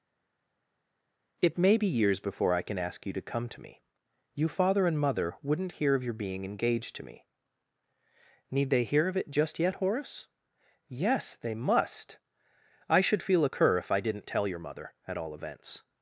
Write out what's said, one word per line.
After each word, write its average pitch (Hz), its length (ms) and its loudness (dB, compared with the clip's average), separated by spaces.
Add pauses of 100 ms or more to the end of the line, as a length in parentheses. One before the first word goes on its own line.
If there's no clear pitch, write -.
(1400)
It 165 160 2
may 190 200 6
be 208 100 0
years 104 320 4
before 95 340 0
I 90 80 0
can 101 160 -4
ask 90 280 -4
you 95 80 -4
to 92 80 -4
come 117 280 -4
to - 120 -14
me. - 200 -18 (540)
You 156 140 0
father 190 360 2
and 160 140 0
mother 104 420 0
wouldn't 165 320 -2
hear 139 220 2
of 127 80 -2
your 117 100 -4
being 95 300 -4
engaged 113 540 -2
to - 80 -12
me." - 220 -18 (1200)
"Need 135 200 2
they 123 120 4
hear 147 240 2
of 180 80 -4
it 180 140 -2
just 147 280 0
yet, 175 180 0
Horace?" 220 520 -4 (600)
"Yes, 175 480 -2
they 113 180 -4
must. - 600 -2 (720)
I 170 100 6
should 190 240 2
feel 170 220 4
a 139 40 4
cur 110 300 4
if - 140 -2
I 101 80 4
didn't 104 260 -2
tell 104 220 0
your 87 100 -4
mother, 78 380 -10 (100)
at 90 100 -6
all 80 160 -4
events." 76 520 -10 (180)